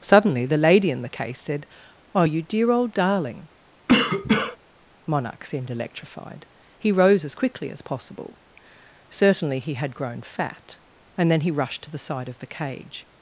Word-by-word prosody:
Suddenly 200 - +6
the 155 - +2
lady 175 +5 +7
in 125 -4 -4
the 120 - -8
case 120 +3 -7
said, 145 -1 -6 0.5
"Oh, 185 - +6
you 160 0 +2
dear 220 +8 +1
old 240 -1 +2
darling!" 195 -4 -1 1.6
"Monarch" 145 -8 -3
seemed 130 -4 -7
electrified; 120 0 -10 0.3
he 215 - +1
rose 190 -1 +6
as 145 - -7
quickly 260 -1 -4
as - - -11
possible - - -10 0.7
certainly 170 -9 +3
he 150 +1 -6
had 135 -1 -5
grown 130 -4 -7
fat - - -8 0.4
and 175 -2 +3
then 160 -1 +4
he 175 +3 0
rushed 145 -4 -3
to 150 - -13
the 150 - -8
side 130 -1 -6
of 125 -1 -12
the 130 - -13
cage. 140 -4 -9
155 Hz, 165 wpm, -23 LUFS, 130-190 Hz, 1.6 s, lady